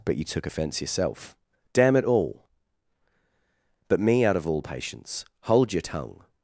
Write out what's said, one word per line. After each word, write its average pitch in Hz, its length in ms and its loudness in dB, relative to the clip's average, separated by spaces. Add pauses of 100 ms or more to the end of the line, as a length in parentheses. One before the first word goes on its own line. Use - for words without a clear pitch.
"But 62 140 -2
you 78 60 -4
took - 240 -6
offence 78 340 -6
yourself, - 560 -6 (380)
damn 131 240 6
it - 80 2
all!" 101 420 -2 (1400)
"But 87 100 4
me 117 240 4
out 98 140 4
of 78 100 -4
all 78 140 -2
patience." - 640 -12 (160)
"Hold 117 320 2
your 85 80 -2
tongue!" 62 420 -10 (200)